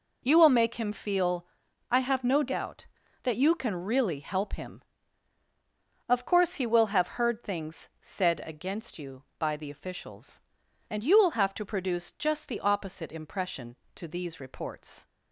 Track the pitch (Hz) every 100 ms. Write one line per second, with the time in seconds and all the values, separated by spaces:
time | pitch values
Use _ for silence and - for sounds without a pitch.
0 | _ _ 247 330 320 247 233 - 214 208
1 | - 196 180 175 _ _ _ _ _ 262
2 | 254 262 240 277 269 180 110 73 - _
3 | _ _ - 208 285 330 240 180 185 254
4 | 220 143 - 190 202 - 120 107 _ _
5 | _ _ _ _ _ _ _ _ _ _
6 | - 247 - 349 349 - 240 226 214 202
7 | 175 - 240 220 - 175 156 - - _
8 | - - 180 170 - 151 180 208 - -
9 | 139 131 _ _ 156 151 147 139 185 180
10 | 127 101 127 - _ _ _ _ _ 214
11 | 233 415 370 247 196 - 202 202 180 175
12 | - _ 302 302 - 240 202 202 190 -
13 | 160 156 156 202 180 - 120 - _ -
14 | 165 175 175 - 131 - 147 92 - -
15 | - _ _